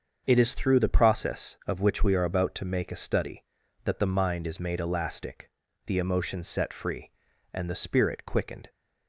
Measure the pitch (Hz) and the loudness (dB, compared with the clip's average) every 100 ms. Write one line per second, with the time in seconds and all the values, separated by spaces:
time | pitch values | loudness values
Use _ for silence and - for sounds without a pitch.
0 | _ _ - 123 117 - 135 131 110 - | _ _ 2 4 4 2 4 4 6 8
1 | 113 107 - - - - - 92 104 - | 6 4 -2 -6 -10 -10 -6 0 0 4
2 | 107 95 87 92 92 - 92 92 87 85 | 2 4 2 0 -2 -4 -4 -4 -4 -8
3 | - 98 78 - _ _ _ _ - - | -2 -2 -2 -10 _ _ _ _ -6 -2
4 | 98 95 92 87 82 78 90 87 85 87 | -2 0 0 -2 -6 -6 -4 -4 -2 -2
5 | 80 - - - - _ _ _ - 92 | -4 -8 -12 -14 -20 _ _ _ -4 -2
6 | 90 92 87 92 85 - 85 - 90 67 | 0 0 -2 -6 -4 -2 -4 -4 -6 -6
7 | - _ _ _ _ - 87 - - 131 | -12 _ _ _ _ -8 -4 -4 -2 0
8 | 95 - - 113 - - - _ _ _ | 0 -2 -4 -4 -4 -14 -16 _ _ _